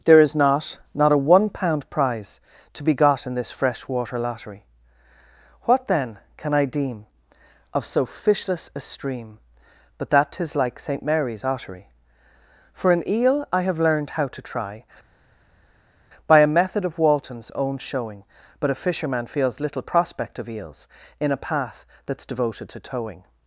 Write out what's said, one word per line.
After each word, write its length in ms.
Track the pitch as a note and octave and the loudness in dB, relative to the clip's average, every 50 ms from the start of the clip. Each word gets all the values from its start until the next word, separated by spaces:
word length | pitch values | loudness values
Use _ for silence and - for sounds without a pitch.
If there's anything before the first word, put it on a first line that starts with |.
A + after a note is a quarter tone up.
| _ | _
there 140 | - D#3+ D#3 | 10 10 10
is 160 | D#3 C#3+ - | 8 6 4
not 440 | D3+ C#3+ C#3 C#3 D3+ - - - - - _ _ | 2 2 2 2 0 -2 -8 -12 -14 -20 _ _
not 160 | C#3+ D3 D3+ | 2 4 4
a 60 | D3 | 4
one 320 | C#3+ C#3 C#3+ E3+ F#3+ G#3+ G#3 | 2 6 6 6 6 6 2
pound 400 | - - G3 E3+ D#3 D3 - _ | -4 -4 -2 -2 -2 -4 -6 _
prize 500 | - D#3+ C#3 B2+ A#2+ A2 G2+ - - - _ _ - - - _ _ | -2 -2 -2 0 -2 -6 -8 -12 -16 -18 _ _ -20 -20 -20 _ _
To 100 | - C#3+ | -2 0
be 100 | D#3+ D3 | 0 4
got 340 | - D3+ D3 C#3 B2 - | 6 4 4 4 2 -4
in 80 | B2+ B2+ | -4 -4
this 160 | B2 A#2 - | -4 -4 -4
fresh 360 | - - C#3 C3 A#2+ - - | -4 0 -2 -2 0 -4 -8
water 300 | - C3 B2 A#2+ - C3 | -4 -4 -4 -4 -4 -6
lottery! 480 | A#2+ A#2 A#2+ A#2 A2 - A2 G2 G2 _ _ _ _ _ _ _ _ _ _ _ _ - _ _ _ _ _ _ _ - | -4 -4 -4 -6 -8 -12 -16 -16 -16 _ _ _ _ _ _ _ _ _ _ _ _ -20 _ _ _ _ _ _ _ 2
What 240 | - B3 B3+ - | 2 2 2 4
then 300 | - F#3+ D3+ C3 A#2 G#2+ - _ _ _ | 0 0 0 0 -4 -8 -16 _ _ _
can 160 | - - D3+ D3 | -10 -4 0 2
I 120 | D3 C#3+ | 2 2
deem 400 | C3 - D3 C#3+ C3+ A#2 G#2 G#2+ _ _ _ _ _ _ _ - _ _ _ _ _ - | 0 0 -4 -4 -4 -6 -10 -14 _ _ _ _ _ _ _ -20 _ _ _ _ _ -6
Of 120 | C#3 B2 | -4 -4
so 200 | - - D#3 C3 | 0 0 0 0
fishless 680 | - - - - G#3+ G#3 - - - F3+ E3 - - _ | 0 -6 0 2 2 2 2 0 -4 -4 -4 -4 -8 _
a 40 | C#3+ | -4
stream 600 | - - - - - C#3 C3 B2 A2+ A2 G#2+ - _ _ _ - _ _ _ _ _ _ _ | -4 -4 -4 -2 -4 -6 -6 -6 -10 -16 -20 -20 _ _ _ -20 _ _ _ _ _ _ _
But 120 | _ C#3 - | _ -2 4
that 220 | D#3 C#3 D3 - | 4 4 4 4
'tis 240 | - - F3 D3+ - | -4 -6 -6 -4 -2
like 240 | C#3+ C3 B2 - - | -2 -2 -2 -4 -8
Saint 240 | - - C#3 - - | -6 -6 -6 -6 -4
Mary's 400 | C#3+ D#3 D#3+ C#3+ B2 A2+ G#2 - | -2 -2 -2 -2 -4 -8 -6 -4
Ottery! 460 | C3 C3+ B2 - - F#2+ F#2 G2 _ _ _ _ _ _ _ _ _ _ _ _ _ _ _ _ _ _ | -6 -6 -6 -8 -12 -14 -16 -16 _ _ _ _ _ _ _ _ _ _ _ _ _ _ _ _ _ _
For 180 | - - F#3 | -2 2 2
an 160 | F3 F3 - | 2 2 2
Eel 380 | - G3+ A3+ A#3+ B3+ C#4 D4 - _ - | -2 0 2 2 2 2 0 -2 _ -2
I 80 | F#3 F3+ | -2 0
have 160 | F#3 F3 D#3 | -2 -2 0
learned 320 | E3 D#3+ D#3 D3+ D3 - | 2 2 2 0 -2 -4
how 160 | - - D3 | -4 -4 -4
to 140 | B2+ - - | -4 -6 -12
try, 440 | - - - A#2+ G#2+ G2 G#2 A2+ - _ - - _ _ _ _ _ _ _ _ _ _ _ _ _ _ _ _ _ _ _ _ _ _ - - _ | -14 -10 -8 -8 -8 -8 -12 -16 -18 _ -20 -20 _ _ _ _ _ _ _ _ _ _ _ _ _ _ _ _ _ _ _ _ _ _ -20 -20 _
By 120 | - D#3+ D3+ | 6 8 8
a 160 | D3+ D3+ D3+ | 8 6 4
method 300 | E3+ F#3 F#3 - G#3 F3+ | 2 2 2 -2 -4 -4
of 140 | F3 - - | -4 -2 0
Walton's 520 | D#3+ D3+ D3+ C#3+ - - B2 A#2 A2+ - | 2 2 2 0 -2 -8 -12 -10 -12 -8
own 260 | - A#2+ C#3 C3+ C3+ | -4 -4 -4 -4 -4
showing 460 | C3 - - - C3 A#2 A2 G#2 G2+ - _ _ - - - _ _ | -6 -8 -6 -6 -6 -6 -6 -10 -14 -20 _ _ -20 -20 -20 _ _
But 100 | - C3+ | -2 -2
a 60 | C3+ | -2
fisherman 500 | - - F3+ E3+ - - C#3+ C3 A#2+ A#2+ | 0 -2 -2 -2 -2 -4 -2 -4 -4 -4
feels 340 | - - D3 C3+ B2+ A2+ - | -4 -2 0 0 0 0 -2
Little 220 | C#3+ D3 - C3 | -6 -4 -4 -6
prospect 560 | - - - E3+ E3+ - - - A#2+ - _ | -6 2 2 2 2 2 -4 -6 -8 -8 _
of 100 | - G#2+ | -10 -8
Eels, 380 | A2+ A2+ G#2+ F#2 D#2 E2 - - _ - - - - _ _ | -8 -8 -10 -10 -10 -12 -14 -14 _ -18 -20 -20 -20 _ _
In 120 | D3+ C#3+ | 0 0
a 120 | C#3 C#3 - | 0 -2 -2
path 420 | - D#3+ C#3+ C3 A2 - - - _ - - _ | -4 -2 -2 -2 -4 -8 -20 -20 _ -20 -14 _
that's 200 | - C3+ - - | -8 -6 -6 -6
devoted 440 | - B2 A2 B2 A#2 G#2+ - G#2+ - | -8 -2 -2 -2 -2 -2 -6 -10 -10
to 100 | - A2+ | -10 -12
towing! 440 | - - - B2+ A2+ A2 E2+ F2 _ _ _ _ _ | -10 -8 -6 -6 -6 -8 -10 -14 _ _ _ _ _